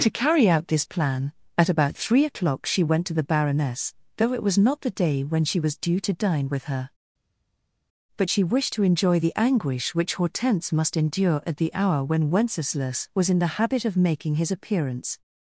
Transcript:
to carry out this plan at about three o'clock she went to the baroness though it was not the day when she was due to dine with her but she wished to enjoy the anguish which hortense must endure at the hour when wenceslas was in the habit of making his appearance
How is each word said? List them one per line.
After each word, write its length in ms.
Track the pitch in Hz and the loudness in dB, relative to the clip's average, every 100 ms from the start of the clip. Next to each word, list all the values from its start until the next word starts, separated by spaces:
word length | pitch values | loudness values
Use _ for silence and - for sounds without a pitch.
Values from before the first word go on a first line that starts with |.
to 80 | 220 | -2
carry 400 | - 269 330 214 | 0 2 4 4
out 200 | 165 165 | 4 2
this 140 | 156 | -2
plan 480 | - - 143 131 139 - - - | -2 -2 -2 0 -4 -8 -6 0
at 100 | 165 | 2
about 260 | 156 147 | 2 0
three 300 | - - 247 | -2 0 2
o'clock 400 | 294 - 175 131 | 2 0 -2 -2
she 180 | - - | -4 -2
went 220 | 156 160 | 2 0
to 80 | 175 | 0
the 160 | 160 151 | -4 0
baroness 640 | 151 147 143 143 120 - - - - | 0 2 0 -2 -4 -10 -12 -20 -2
though 160 | 233 | -2
it 80 | 254 | 0
was 160 | 196 185 | 0 2
not 240 | 214 294 | 2 2
the 80 | 254 | -6
day 340 | - 170 139 | -2 0 0
when 220 | 143 160 | -2 0
she 140 | 156 180 | 0 0
was 180 | 156 - | -2 -2
due 220 | 170 180 | -2 -2
to 120 | - | -2
dine 380 | 185 208 151 135 | -2 0 0 -2
with 140 | 139 | -4
her 260 | - 135 135 _ _ _ _ _ _ _ _ _ _ _ _ - | -4 -6 -6 _ _ _ _ _ _ _ _ _ _ _ _ -4
but 120 | 185 | -2
she 160 | - | 0
wished 300 | 175 247 - | 2 0 -2
to 100 | - | 0
enjoy 340 | 190 175 180 175 | 2 4 2 2
the 140 | 160 | 0
anguish 600 | - 247 262 143 127 - | 0 0 2 0 -4 -4
which 200 | 165 170 | -2 -2
hortense 560 | - 175 - 262 185 - | -2 -2 0 0 0 0
must 260 | 156 160 165 | -2 0 0
endure 460 | 156 185 190 151 | -2 0 0 0
at 120 | - 147 | -2 -4
the 180 | 165 | -4
hour 300 | 175 196 147 | 0 0 0
when 260 | 135 160 147 | 0 0 2
wenceslas 760 | 185 233 - 143 147 131 127 - | 0 0 -2 -4 -4 -4 -6 -4
was 140 | 196 180 | -2 2
in 100 | 180 | 2
the 200 | 170 - | 0 -2
habit 260 | 220 262 | -2 0
of 140 | 220 180 | 0 2
making 380 | 180 156 156 | 2 0 -2
his 160 | 151 165 | -2 -2
appearance 680 | 190 - 196 139 123 - - _ _ | -4 -2 -2 -2 -4 -8 -12 _ _